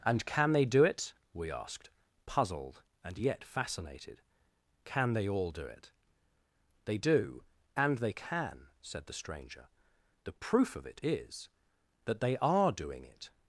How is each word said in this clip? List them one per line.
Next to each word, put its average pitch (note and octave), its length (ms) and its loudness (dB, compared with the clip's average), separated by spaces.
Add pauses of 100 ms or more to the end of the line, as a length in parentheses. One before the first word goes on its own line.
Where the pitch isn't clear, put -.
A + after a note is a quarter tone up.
"And A2+ 220 2
can D3+ 260 2
they D3 140 6
do C3 180 8
it?" - 300 2 (200)
we E2 180 -6
asked, - 380 -10 (360)
puzzled E2 560 -2 (220)
and F2+ 140 -8
yet A2+ 260 -2
fascinated. - 760 -8 (640)
"Can B2 280 2
they G#2+ 140 2
all F#2+ 240 0
do D#2 140 -8
it?" - 260 -16 (920)
"They G#2+ 120 0
do, G#2 480 2 (320)
and C#3 220 2
they A2+ 140 0
can," G#2+ 580 -8 (140)
said - 240 -12
the - 80 -14
Stranger. C2+ 560 -12 (560)
"The - 80 -8
proof - 420 0
of C2 100 -10
it B1+ 180 -14
is - 460 -4 (560)
that A2+ 160 -2
they B2+ 160 0
are F3 340 4
doing C#2+ 340 -8
it. - 260 -18 (180)